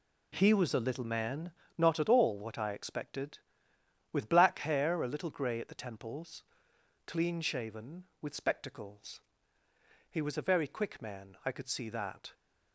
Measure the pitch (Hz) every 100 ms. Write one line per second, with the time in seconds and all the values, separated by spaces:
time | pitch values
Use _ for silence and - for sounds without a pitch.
0 | _ _ _ - 202 214 170 131 117 127
1 | 117 113 113 143 170 _ _ - 165 156
2 | 156 247 143 104 107 117 107 101 - -
3 | 113 135 143 - _ _ _ _ _ _
4 | _ 147 110 170 180 - 151 143 151 175
5 | 127 147 170 - 131 117 - 113 127 113
6 | 117 135 170 - _ _ _ _ _ _
7 | - 160 175 170 160 131 113 107 117 175
8 | - _ 147 - - - 131 - 101 104
9 | - - _ _ _ _ _ _ _ _
10 | _ 165 147 147 135 180 151 - 208 -
11 | 110 98 98 - 135 127 - - 110 113
12 | 98 - - - _ _ _